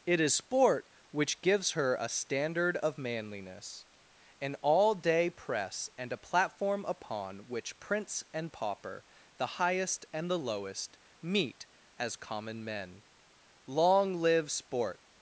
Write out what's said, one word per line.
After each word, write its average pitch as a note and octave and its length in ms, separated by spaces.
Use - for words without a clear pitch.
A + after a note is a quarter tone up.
It F3 140
is D3+ 140
sport A#3+ 560
which D3 320
gives F#3+ 300
her C3 240
a A#2 120
standard E3 720
of D3+ 200
manliness, G#2 880
an C#3 220
all F#3+ 320
day E3+ 360
press, - 680
and B2 140
a B2 60
platform G3 680
upon G2+ 640
which A#2+ 320
prince - 520
and D#3+ 200
pauper, G2+ 540
the B2+ 80
highest F#3 680
and E3 160
the F3+ 80
lowest, G2+ 600
meet E3+ 440
as A#2+ 180
common A2 480
men. G2+ 400
Long F#3 480
live E3 380
sport! A2 500